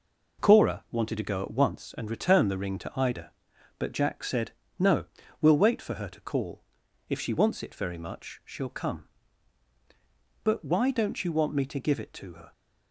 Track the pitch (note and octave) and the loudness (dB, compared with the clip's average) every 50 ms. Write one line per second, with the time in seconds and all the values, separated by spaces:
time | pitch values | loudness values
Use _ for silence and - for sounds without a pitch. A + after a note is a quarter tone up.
0 | _ _ _ _ _ _ _ - - - G#3 A3 C#3+ F#2 E2+ - _ _ - A#2 | _ _ _ _ _ _ _ 0 6 8 8 8 8 4 0 -4 _ _ -2 -2
1 | A2+ - A#2 G2 A2 - G2+ F#2+ - - A2 A#2+ C#3 A2 F#2 - - - - - | -2 -2 -2 -6 -2 -2 -2 -4 -4 -4 0 2 2 2 0 -6 -14 -14 -10 -8
2 | A2+ G#2 A2+ - - F3 F#3+ F#3 B2 G2 G2 F#2+ G2 G2 F#2+ F#2 - - - C3 | -6 -6 -6 -4 2 4 4 6 6 4 2 0 -2 -4 -4 -4 -6 -6 -4 -2
3 | C3+ B2+ B2 - E2 - _ _ _ _ _ _ - _ _ _ B2+ B2+ A#2+ - | -2 -2 -2 -4 -10 -16 _ _ _ _ _ _ -20 _ _ _ -6 -4 0 0
4 | C#3+ - - _ - - - A#2+ A2+ - _ _ _ _ _ - F3+ G3+ E3 G2 | -2 -2 -2 _ -8 -4 -2 -2 -2 -4 _ _ _ _ _ 0 2 4 4 2
5 | - _ _ - - - - _ - D#3 D3+ D3 F#3 A#3 A3+ - - - G#2+ F2+ | 0 _ _ -20 -20 -20 -6 _ 4 4 6 6 4 2 2 0 -6 -8 -6 -6
6 | G#2+ F2+ - - _ - - C3 G#2 F2 - - _ _ _ _ _ _ _ _ | -6 -8 -10 -12 _ -4 -4 -4 -4 -4 -10 -14 _ _ _ _ _ _ _ _
7 | _ _ C3 B2 - - A2 A#2 G3 A3+ - - - - - - G2+ F2+ F2 E2+ | _ _ -6 -6 -4 -4 0 2 2 0 0 -6 -12 -12 -8 -6 -6 -6 -6 -6
8 | E2 E2+ - - - - - - _ - - - C3+ B2+ _ - - D3+ F#2 D#2 | -8 -8 -10 -10 -14 -16 -18 -18 _ -16 -8 -8 -8 -8 _ -6 -4 -4 -4 -6
9 | - _ _ _ _ _ _ _ _ _ _ _ _ _ _ _ _ _ _ _ | -10 _ _ _ _ _ _ _ _ _ _ _ _ _ _ _ _ _ _ _
10 | _ _ _ _ _ _ _ _ _ A3 G#3+ - - C3 D#3+ G3 A#3+ C4+ C4 - | _ _ _ _ _ _ _ _ _ -2 -2 -2 -2 -2 0 2 2 0 0 0
11 | G#3+ G3+ - - - F3 D#3 D#3 D#3 D3 D3 C#3 C#3 C#3 - C#3+ - D#3 C#3+ D3 | -2 -2 -2 -4 -4 -2 0 0 0 2 0 -2 -2 -2 -4 -4 0 0 0 0
12 | - - - - - F#2 E2 E2 - - _ _ _ _ _ _ _ _ | -2 -12 -12 -14 -12 -12 -12 -14 -18 -20 _ _ _ _ _ _ _ _